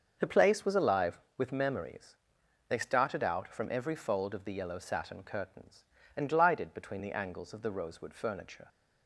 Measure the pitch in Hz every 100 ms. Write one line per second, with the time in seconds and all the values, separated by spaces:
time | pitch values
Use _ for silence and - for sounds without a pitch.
0 | _ _ 175 202 190 208 196 196 135 98
1 | 87 - _ - 127 135 139 117 69 -
2 | - _ _ _ _ _ _ 120 - 131
3 | 139 165 98 87 - - 110 127 135 156
4 | - 98 98 104 95 95 90 90 - 92
5 | - 95 95 104 95 - - - _ _
6 | - - 139 160 175 165 80 - - 98
7 | 101 - 98 87 85 110 113 95 82 -
8 | 87 - 113 95 87 - - _ _ _